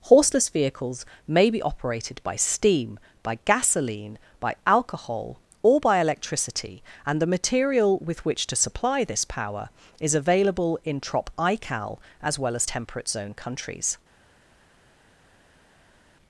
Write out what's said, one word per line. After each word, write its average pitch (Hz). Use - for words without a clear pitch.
Horseless 277
vehicles 135
may 180
be 226
operated 123
by 90
steam, 123
by 113
gasoline, 117
by 117
alcohol, 123
or 254
by 208
electricity, -
and 151
the 165
material 226
with 160
which -
to -
supply 262
this 127
power 104
is 151
available 175
in 143
trop -
ical 131
as 147
well 123
as 117
temperate -
zone 104
countries. -